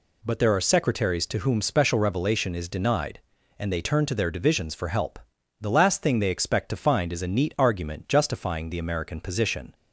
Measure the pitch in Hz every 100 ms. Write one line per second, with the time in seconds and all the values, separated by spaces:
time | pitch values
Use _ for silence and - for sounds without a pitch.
0 | _ _ 110 117 117 98 - 180 - -
1 | 101 87 - 104 110 113 - 151 135 113
2 | 104 87 95 113 95 87 85 95 104 104
3 | 71 - _ _ _ _ 104 87 - 151
4 | 151 107 87 85 123 160 80 - 82 104
5 | 85 - - _ _ _ 104 127 190 -
6 | 156 120 101 90 - 107 - 101 151 120
7 | 87 85 90 104 151 - 127 98 76 78
8 | - 147 143 117 90 82 82 85 82 82
9 | 80 80 - 92 110 - 62 _ _